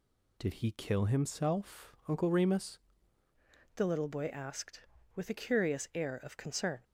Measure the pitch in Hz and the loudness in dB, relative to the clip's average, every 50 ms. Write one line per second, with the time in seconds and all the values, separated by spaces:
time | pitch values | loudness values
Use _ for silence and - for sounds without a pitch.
0 | _ _ _ _ _ _ _ _ - 98 - - - 110 - - - - 107 98 | _ _ _ _ _ _ _ _ -2 -2 0 0 -2 -2 -2 -4 -2 0 2 4
1 | 101 104 131 135 143 - - - 147 151 170 196 202 - - - - - - _ | 4 4 4 4 2 0 0 0 0 2 2 0 -2 -6 -14 -18 -20 -20 -20 _
2 | _ - 156 147 180 170 170 180 180 185 190 190 - - - - _ _ _ _ | _ -4 0 2 2 4 6 6 6 6 4 2 0 -4 -14 -16 _ _ _ _
3 | _ _ _ _ _ _ _ _ _ _ - - - _ _ - 208 180 170 151 | _ _ _ _ _ _ _ _ _ _ -20 -20 -20 _ _ 0 0 2 2 0
4 | 151 147 147 143 147 - - 143 135 135 - - - - - - - - - - | 0 -2 -2 -2 -4 -4 -4 -6 -8 -6 -8 -8 -10 -12 -16 -20 -20 -20 -20 -20
5 | - _ _ 190 185 - 226 - - - 254 226 190 160 143 139 - - - 170 | -20 _ _ -8 -6 -6 -8 -8 -2 2 4 4 4 4 2 0 -4 -6 -4 -4
6 | 160 139 131 127 - 143 - - - 147 - - - 185 143 120 _ _ | -2 -2 -4 -6 -10 -12 -14 -10 -10 -6 -4 -2 -2 -2 -2 -4 _ _